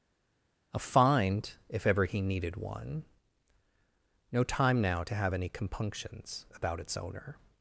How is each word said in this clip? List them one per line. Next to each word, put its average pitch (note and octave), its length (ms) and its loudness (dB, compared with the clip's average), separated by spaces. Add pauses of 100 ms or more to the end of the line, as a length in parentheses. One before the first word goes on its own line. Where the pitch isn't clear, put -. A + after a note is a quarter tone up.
(720)
A A#2 60 -2
find, A#2+ 720 4 (140)
if - 180 -4
ever G2 200 6
he G2 160 -4
needed F#2 340 -2
one. A#2 480 -8 (1300)
No B2 100 2
time B2+ 380 4
now F2+ 240 2
to G#2 140 -4
have G2 180 0
any F#2 160 -2
compunctions - 960 -8 (100)
about E2+ 240 -4
its - 200 -6
owner. F#2 400 -8 (240)